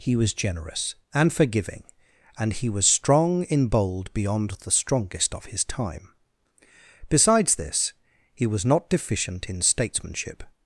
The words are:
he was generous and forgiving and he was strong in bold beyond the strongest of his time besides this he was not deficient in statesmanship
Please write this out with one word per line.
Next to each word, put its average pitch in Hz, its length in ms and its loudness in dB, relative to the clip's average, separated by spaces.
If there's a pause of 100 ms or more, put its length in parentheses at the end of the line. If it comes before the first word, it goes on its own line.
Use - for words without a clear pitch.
he 123 140 2
was 113 180 2
generous - 600 -6 (180)
and 156 180 4
forgiving 110 520 0 (520)
and 110 180 -2
he 120 160 -2
was 101 180 2
strong 170 560 4
in 143 240 2
bold 95 460 0
beyond 104 360 0
the - 220 -8
strongest - 640 0
of - 100 -14
his - 180 -4
time - 520 -6 (920)
besides 220 460 4
this - 400 -4 (400)
he 120 140 -2
was 107 180 0
not 143 240 2
deficient - 580 -4
in 90 140 -6
statesmanship - 800 -2 (240)